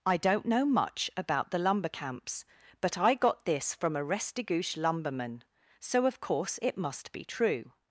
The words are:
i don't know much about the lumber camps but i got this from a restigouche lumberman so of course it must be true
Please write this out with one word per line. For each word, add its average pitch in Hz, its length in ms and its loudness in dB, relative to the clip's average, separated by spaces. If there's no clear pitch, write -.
i 185 120 4
don't 190 300 2
know 233 180 4
much 226 500 0
about 156 360 -2
the 180 80 0
lumber 185 300 2
camps - 540 -8
but 180 160 0
i 208 160 6
got - 320 2
this 151 300 0
from 156 200 0
a 143 80 0
restigouche 180 720 -2
lumberman 143 680 -2
so 254 280 0
of 254 120 -2
course 160 420 -2
it - 160 -2
must 147 340 -6
be - 120 -10
true 143 500 -2